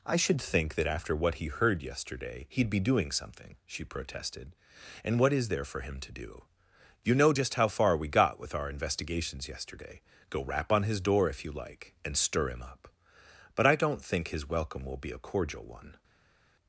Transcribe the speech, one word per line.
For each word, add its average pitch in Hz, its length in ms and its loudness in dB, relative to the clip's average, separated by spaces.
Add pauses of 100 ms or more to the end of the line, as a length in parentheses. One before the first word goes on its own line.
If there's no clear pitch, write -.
"I 160 100 0
should 175 260 4
think 80 340 0
that 78 120 2
after 78 280 -2
what 82 200 2
he 82 100 -6
heard 85 380 0
yesterday 64 680 -10
he'd 120 220 0
be 101 80 2
doing 95 320 2
something," - 460 -8 (100)
she - 160 -10
protested. - 720 -10 (480)
"And 117 160 0
what 135 120 6
is 127 180 0
there 71 160 -2
for - 160 -8
him 67 180 -8
to - 120 -12
do? 60 340 -14 (580)
You 113 100 4
know 147 200 8
just 131 240 0
how 113 120 4
far 101 320 4
we 78 100 -2
got 80 300 6
with - 160 -10
our 73 160 -2
investigations 73 760 -4
yesterday. - 540 -14 (280)
Go 71 140 -2
rap 71 280 0
on 104 120 6
his 104 180 0
door 98 260 6
if - 160 -6
you 76 80 -8
like 65 440 -12 (100)
and 76 100 -4
stir 73 340 0
him 62 120 -8
up. 62 260 -16 (680)
But 113 100 4
I 147 100 8
don't 147 280 0
think 85 240 -2
his 73 200 -4
welcome 78 380 -2
will 67 120 -6
be 67 140 -8
a 60 60 -10
cordial 80 460 -4
one." - 340 -16 (720)